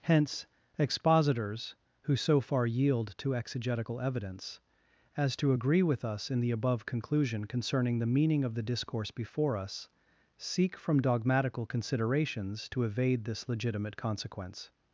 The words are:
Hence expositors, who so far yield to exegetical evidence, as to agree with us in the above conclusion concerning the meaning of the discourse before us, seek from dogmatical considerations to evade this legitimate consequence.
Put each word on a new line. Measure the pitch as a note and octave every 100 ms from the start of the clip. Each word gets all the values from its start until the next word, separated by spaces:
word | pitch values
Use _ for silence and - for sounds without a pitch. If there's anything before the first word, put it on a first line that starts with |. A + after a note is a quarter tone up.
Hence | - D#3+ D3+ - - _ _ -
expositors, | D3 - D#3+ D#3+ D3 A#2 G#2 A2 - - _ _
who | -
so | C3+ - D3
far | - C3+
yield | A#2+ A#2 C#3 A#2+ G#2+ -
to | C3+
exegetical | B2 - C3 A#2+ A#2 A2+ A#2+
evidence, | C3 B2 G2 F#2 - - _ _ _ _ _
as | - C#3
to | - C#3+
agree | B2+ B2 F3
with | F3 B2+ A#2
us | G#2 -
in | B2+
the | A#2+
above | A#2 B2+ B2 -
conclusion | A#2+ - D3+ C3+ A2+ G#2
concerning | B2 - C3+ B2 A#2+
the | A#2
meaning | C3 D#3 D3+
of | C3
the | A2+
discourse | A2 A#2+ - A#2 G#2
before | - A2+ - D3+ G#2
us, | G2 - - _ _ _ _ _
seek | - - F3+ -
from | - D3
dogmatical | B2+ A#2+ A2+ C3 C3 - A2+
considerations | B2 - B2 A2+ C#3+ D#3 - G2 G#2+ -
to | B2+
evade | A#2 G#2+ B2+ B2+ A2
this | G#2+ -
legitimate | A#2 A#2 G#2 G#2 -
consequence. | A#2 G#2 A2 - F#2 - - _ _